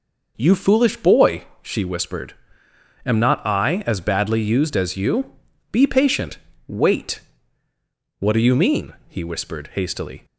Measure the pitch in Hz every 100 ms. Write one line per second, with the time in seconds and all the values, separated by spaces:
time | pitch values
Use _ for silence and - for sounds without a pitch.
0 | _ _ _ - 139 190 - 220 233 -
1 | 175 254 151 85 - - - - 90 87
2 | - 87 64 - _ _ _ _ _ _
3 | 131 110 120 143 107 101 110 185 - 101
4 | 92 98 104 113 107 120 156 101 90 95
5 | 104 214 269 - _ _ _ 226 277 262
6 | 285 - 80 - - _ - 104 160 -
7 | - - _ _ _ _ _ _ _ _
8 | _ _ 101 110 120 127 220 294 71 -
9 | - - 85 82 - 78 76 - 92 -
10 | 76 67 _